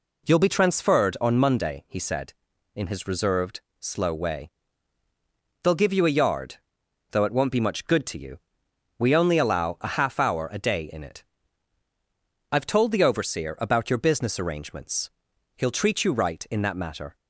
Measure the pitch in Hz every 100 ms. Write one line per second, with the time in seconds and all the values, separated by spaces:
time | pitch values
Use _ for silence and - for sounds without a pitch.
0 | _ _ - 160 190 - 185 - - 156
1 | 98 - 117 120 139 123 82 71 _ 92
2 | - 76 69 _ _ _ _ - 92 98
3 | - 90 104 92 90 - _ _ - -
4 | 90 80 85 76 73 _ _ _ _ _
5 | _ _ _ _ _ _ 175 170 202 190
6 | 170 147 127 73 67 - _ _ _ _
7 | _ 107 104 120 135 123 110 - - 160
8 | - 76 67 67 _ _ _ _ _ _
9 | 120 156 175 165 120 90 85 85 - -
10 | 135 - 131 82 78 101 120 92 78 78
11 | 73 - _ _ _ _ _ _ _ _
12 | _ _ _ _ _ 147 - 214 226 208
13 | 151 107 - - 78 80 110 117 - 120
14 | 160 147 113 - 87 76 71 76 - -
15 | - _ _ _ _ _ 127 - 214 208
16 | 202 117 90 82 - 110 101 90 85 71
17 | 73 _